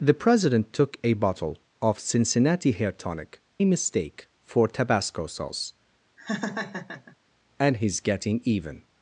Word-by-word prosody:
The 150 Hz, +1 st, +6 dB
President 145 Hz, -, +3 dB
took 140 Hz, +1 st, +1 dB
a 115 Hz, 0 st, +4 dB
bottle 100 Hz, -4 st, -2 dB, 0.2 s
of 110 Hz, -1 st, +1 dB
Cincinnati 135 Hz, +7 st, +3 dB
hair 110 Hz, -5 st, -1 dB
tonic 85 Hz, -4 st, -10 dB, 0.2 s
mistake 185 Hz, -3 st, 0 dB, 0.2 s
for 115 Hz, -2 st, +3 dB
tabasco 115 Hz, -3 st, -1 dB
sauce, -, -, -6 dB, 1.9 s
and 140 Hz, -2 st, +4 dB
he's 105 Hz, -4 st, -1 dB
getting 105 Hz, +2 st, -1 dB
even. 95 Hz, -10 st, -2 dB
115 Hz, 115 wpm, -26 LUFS, 105-140 Hz, 1.9 s, The